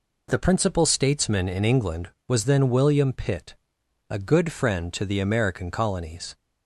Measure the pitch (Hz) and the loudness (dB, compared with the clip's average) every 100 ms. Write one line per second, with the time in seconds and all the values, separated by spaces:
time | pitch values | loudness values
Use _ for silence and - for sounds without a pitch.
0 | _ _ - 123 - 185 196 170 160 - | _ _ -4 0 2 2 2 2 0 2
1 | 135 147 - 104 92 90 107 131 95 82 | 0 0 0 0 0 0 2 2 0 -6
2 | 90 _ - 123 110 139 135 123 147 143 | -10 _ -4 -2 2 2 2 4 4 2
3 | 139 123 - 87 - - _ _ _ _ | 0 -2 -4 -6 -8 -20 _ _ _ _
4 | _ 107 95 156 165 - 123 92 85 - | _ -8 2 2 2 -2 -2 0 -4 -6
5 | 98 101 98 113 104 - 87 - 110 92 | -2 0 0 0 0 -2 -8 -2 -2 -2
6 | 80 85 - - _ _ | -8 -12 -16 -16 _ _